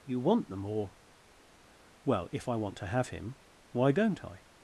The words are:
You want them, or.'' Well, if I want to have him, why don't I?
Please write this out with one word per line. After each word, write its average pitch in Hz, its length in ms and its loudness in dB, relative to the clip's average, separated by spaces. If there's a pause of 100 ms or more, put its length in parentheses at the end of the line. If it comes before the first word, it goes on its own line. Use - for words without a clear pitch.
You 123 140 -2
want 190 300 4
them, 98 160 -6
or.'' 104 300 -4 (1120)
Well, 104 260 2
if - 160 -4
I 120 80 0
want 104 220 -4
to 101 100 -8
have 123 220 0
him, 90 260 -8 (360)
why 131 200 4
don't 196 320 2
I? 90 160 -14 (240)